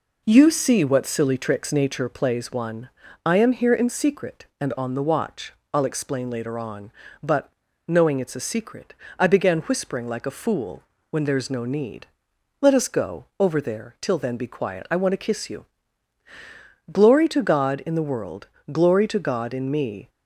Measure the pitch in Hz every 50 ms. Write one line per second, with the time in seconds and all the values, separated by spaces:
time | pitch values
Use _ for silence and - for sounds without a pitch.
0 | _ _ _ _ _ 220 214 254 294 320 320 - - - 247 208 151 127 135 131
1 | - - - - 151 135 135 127 - - 139 - - - 151 147 139 135 - -
2 | 131 117 _ - - 131 120 120 117 - - 123 117 113 110 113 123 - _ _
3 | - - - _ _ 165 175 196 226 254 247 - 240 240 240 - 247 240 - -
4 | - 294 285 - - 104 _ _ - _ _ _ 143 139 - - 131 127 127 139
5 | 143 156 160 139 107 - _ - - - _ _ _ _ - 147 135 131 - -
6 | - - 143 127 123 123 120 117 113 117 117 117 113 110 104 104 101 113 _ -
7 | - - - _ - 147 156 135 - _ _ _ _ _ _ _ _ - 165 175
8 | 165 156 143 131 127 - - 131 - - - 226 220 - - - - _ - _
9 | - - - - 180 180 202 190 196 185 170 160 - - 262 - - _ - 123
10 | 117 120 117 117 - 139 - - - 233 214 156 110 90 73 - _ _ _ _
11 | _ _ - 156 147 143 139 135 123 - 135 123 117 123 135 151 139 104 - -
12 | - _ _ _ _ _ _ _ _ _ _ _ - 277 269 254 - - - 151
13 | 107 90 90 76 - _ _ _ 196 180 156 151 139 127 110 110 110 120 _ _
14 | - - 190 151 135 123 120 113 123 113 - - 127 104 92 92 - - 165 180
15 | 190 185 190 190 - - - - - - 104 - - _ _ _ _ _ _ _
16 | _ _ _ _ _ _ - - - - - - - - _ _ _ - 156 190
17 | 208 220 262 302 330 311 - 294 214 - 160 143 135 135 139 135 - 160 165 160
18 | 156 143 135 117 101 90 80 101 - _ _ _ _ - 139 156 170 175 180 196
19 | 214 208 - 208 156 151 127 117 117 117 131 131 131 135 143 151 139 117 104 98
20 | - _ _ _ _